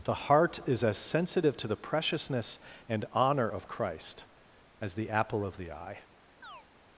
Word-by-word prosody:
The - - 0
heart 150 +3 +4
is 125 -4 +1
as 105 -4 +3
sensitive 160 -3 +2
to - - -4
the 105 - -1
preciousness 145 - -1 0.3
and 110 -2 -2
honor 130 -2 +4
of 105 -3 -6
Christ - - -6 0.5
as - - -6
the 110 0 -5
apple 110 -1 0
of 100 +1 -8
the 90 -3 -11
eye. 75 +3 -12
115 Hz, 155 wpm, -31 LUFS, 105-150 Hz, 0.5 s, heart